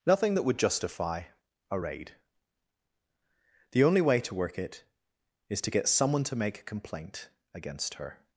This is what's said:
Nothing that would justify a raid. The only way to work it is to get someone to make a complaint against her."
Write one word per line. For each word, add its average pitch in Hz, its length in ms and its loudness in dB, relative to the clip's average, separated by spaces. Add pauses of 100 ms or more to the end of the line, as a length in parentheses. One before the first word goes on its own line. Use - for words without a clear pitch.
Nothing 196 300 4
that 185 100 2
would 127 140 2
justify 87 680 -2 (460)
a 98 100 -4
raid. 76 340 -8 (1600)
The 127 120 6
only 180 160 6
way 135 220 4
to - 120 -8
work 90 240 -2
it - 260 -8 (680)
is 104 120 -4
to - 80 -4
get - 180 0
someone 139 360 2
to 131 120 -4
make 107 240 -2
a - 40 -20
complaint - 680 -10 (240)
against 80 400 -8
her." - 300 -12 (140)